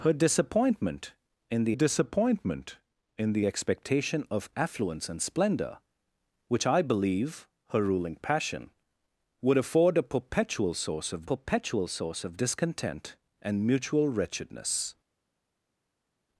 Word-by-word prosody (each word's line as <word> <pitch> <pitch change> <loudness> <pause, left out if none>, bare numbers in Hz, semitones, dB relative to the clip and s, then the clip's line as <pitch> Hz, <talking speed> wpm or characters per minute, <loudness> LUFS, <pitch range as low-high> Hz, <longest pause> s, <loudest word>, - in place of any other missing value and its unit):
Her 160 +1 +5
disappointment 175 - +2 0.4
in 115 0 +2
the 110 -1 +1
disappointment 165 - +1 0.4
in 110 0 +1
the 105 -1 +2
expectation 140 +8 0
of 100 -3 -3
affluence 110 - -2
and 85 -1 -8
splendor, - - 0 0.7
which 120 -2 +1
I 175 - +5
believe 105 - -1 0.2
her 110 -3 +2
ruling 90 -4 0
passion, - - -2 0.7
would 135 +1 +6
afford 165 +7 +5
a 165 - +2
perpetual 130 - -1
source 80 +2 -3
of 80 -3 -8
perpetual - - -1
source 80 +4 -5
of 90 -2 -9
discontent 155 - -2 0.2
and 105 +2 -1
mutual 135 +4 +3
wretchedness. 120 -8 -2
125 Hz, 115 wpm, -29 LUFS, 95-160 Hz, 0.7 s, would